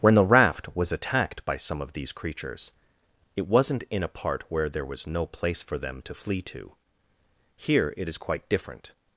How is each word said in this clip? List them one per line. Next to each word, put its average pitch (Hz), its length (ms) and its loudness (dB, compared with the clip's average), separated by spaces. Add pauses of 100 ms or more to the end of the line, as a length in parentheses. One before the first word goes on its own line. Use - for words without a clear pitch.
When 110 140 8
the 101 100 8
raft 107 500 4
was 87 160 0
attacked - 540 -2
by 69 120 -2
some 73 240 -4
of 69 120 -8
these 69 180 -6
creatures - 600 -10 (640)
it 95 100 -2
wasn't 120 440 4
in 98 120 0
a 82 60 -2
part - 400 -4
where 80 200 0
there 73 180 -4
was 67 200 -10
no 82 200 -2
place - 360 -4
for - 160 -4
them 65 260 -8
to 90 100 -12
flee 95 280 -4
to. - 300 -12 (840)
Here 117 420 2
it 87 100 -4
is 82 80 -6
quite - 320 -6
different. - 460 -4 (240)